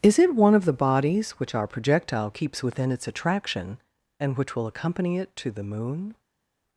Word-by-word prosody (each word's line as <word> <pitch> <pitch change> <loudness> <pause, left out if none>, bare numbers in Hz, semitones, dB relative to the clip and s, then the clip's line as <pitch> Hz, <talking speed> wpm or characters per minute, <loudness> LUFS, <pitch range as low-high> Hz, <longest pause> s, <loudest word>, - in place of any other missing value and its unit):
"Is 205 +1 +8
it 350 +1 +7
one 210 -3 +8
of 205 -3 +4
the 155 - +4
bodies 140 - +2
which 130 -3 -6
our 110 -3 -1
projectile 120 -4 0
keeps 145 +6 -5
within 130 +1 -1
its 125 -1 -5
attraction, 120 - -3 0.4
and 140 -2 -1
which 135 0 -3
will 120 -2 -2
accompany 175 - -3
it 190 - -8
to 130 - -6
the 105 -2 -10
moon?" 130 - -7
140 Hz, 185 wpm, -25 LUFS, 120-185 Hz, 0.4 s, Is